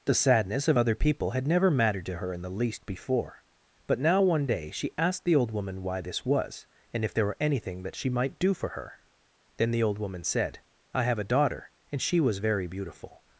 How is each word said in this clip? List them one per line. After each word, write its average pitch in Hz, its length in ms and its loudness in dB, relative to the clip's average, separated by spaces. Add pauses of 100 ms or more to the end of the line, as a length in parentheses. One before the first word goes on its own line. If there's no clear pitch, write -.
The 135 100 2
sadness 113 520 2
of 135 120 4
other 117 180 2
people 107 360 2
had 127 140 -2
never 175 240 4
mattered 110 360 2
to 90 140 -4
her 92 140 -4
in 87 80 -6
the 92 120 -6
least 113 340 -2
before; 95 560 -4 (420)
but 117 140 0
now 175 240 2
one 165 240 4
day 85 240 -2
she - 260 -6
asked 175 300 -2
the 170 100 4
old 127 140 4
woman 98 320 -4
why 92 200 -4
this 87 220 -6
was, - 440 -2 (260)
and 113 100 0
if 110 120 -4
there 110 100 4
were 101 140 -2
anything 107 440 -2
that 92 120 -8
she - 140 -4
might 123 280 -2
do 190 140 2
for - 180 -2
her. - 300 -12 (560)
Then 117 160 0
the 117 100 2
old 104 160 2
woman 95 260 -6
said: 95 360 -4 (320)
"I 123 120 -2
have 120 140 0
a 101 140 -4
daughter 139 380 0 (200)
and 143 120 -4
she 175 180 2
was 110 200 2
very 101 260 0
beautiful. 92 580 -10 (160)